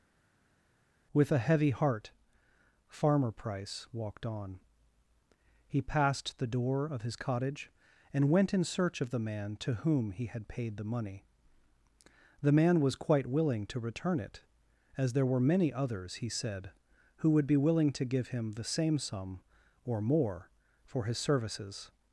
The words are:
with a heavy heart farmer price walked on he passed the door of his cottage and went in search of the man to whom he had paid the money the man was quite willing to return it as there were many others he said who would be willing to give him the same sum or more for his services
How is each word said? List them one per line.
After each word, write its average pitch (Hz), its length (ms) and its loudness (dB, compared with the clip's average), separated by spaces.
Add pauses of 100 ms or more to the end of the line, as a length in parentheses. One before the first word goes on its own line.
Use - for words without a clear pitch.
(1120)
with 147 200 6
a 143 80 4
heavy 151 320 4
heart 120 400 -2 (760)
farmer 143 440 2
price - 600 -8
walked 113 360 -8
on 101 320 -8 (1040)
he 139 160 -2
passed 139 560 0
the 135 80 -2
door 131 400 -2
of 147 160 -6
his 117 160 -6
cottage 131 540 -4 (420)
and 139 160 4
went 185 240 4
in 190 100 2
search - 380 -2
of 131 80 -2
the 123 100 -4
man 107 420 -4
to 135 140 -2
whom 127 360 0
he 110 160 -6
had 107 220 -10
paid 113 280 -6
the 104 80 -8
money 107 400 -6 (1160)
the 143 100 4
man 165 280 6
was 135 140 2
quite 139 300 2
willing 127 420 0
to - 120 -6
return 117 420 -2
it - 220 -12 (560)
as 127 160 0
there 135 100 4
were 127 160 2
many 156 320 4
others 110 420 -4
he 120 140 -8
said 95 420 -6 (460)
who 156 140 2
would 151 160 4
be 147 100 4
willing 151 360 4
to 147 120 -2
give 123 240 -2
him 113 240 -4
the 110 120 -8
same 160 340 0
sum 92 420 -8 (440)
or 113 180 -2
more 113 480 0 (340)
for 123 200 -4
his 117 120 -4
services 110 720 -4 (220)